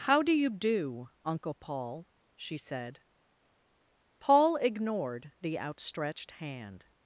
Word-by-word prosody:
"How 285 +3 +7
do 330 +1 +5
you 290 -3 +4
do, 175 - -1
Uncle 160 0 -3
Paul?" 140 +2 -8 0.3
she 160 - -7
said. 130 -2 -8 1.2
Paul 295 +4 +8
ignored 215 - -1
the 165 -2 -3
outstretched 150 +1 -5
hand. 125 - -11
160 Hz, 110 wpm, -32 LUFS, 130-220 Hz, 1.2 s, Paul